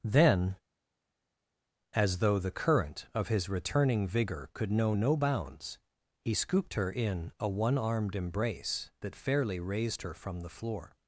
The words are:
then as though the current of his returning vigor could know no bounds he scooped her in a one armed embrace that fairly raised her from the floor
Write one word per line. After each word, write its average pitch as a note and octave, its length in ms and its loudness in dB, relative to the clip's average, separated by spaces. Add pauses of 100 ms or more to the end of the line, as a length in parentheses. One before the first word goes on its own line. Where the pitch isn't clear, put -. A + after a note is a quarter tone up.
then G#2 520 6 (1400)
as G2 240 2
though G2+ 220 2
the F2+ 120 -2
current G2 600 0
of G#2+ 160 -2
his F#2+ 180 0
returning G#2+ 580 0
vigor G2+ 460 -2
could G#2 200 -4
know A2 220 2
no A2+ 240 2
bounds C#3 640 -4 (440)
he A2+ 120 -2
scooped - 400 0
her F#2 180 0
in G2 480 -2
a G#2+ 80 -2
one A2 300 2
armed A2 380 -2
embrace F#2+ 760 -4 (120)
that C3 140 -8
fairly B2+ 440 -2
raised G#2 420 -4
her E2+ 140 -8
from F2+ 260 -6
the E2+ 80 -8
floor A2+ 460 -8 (120)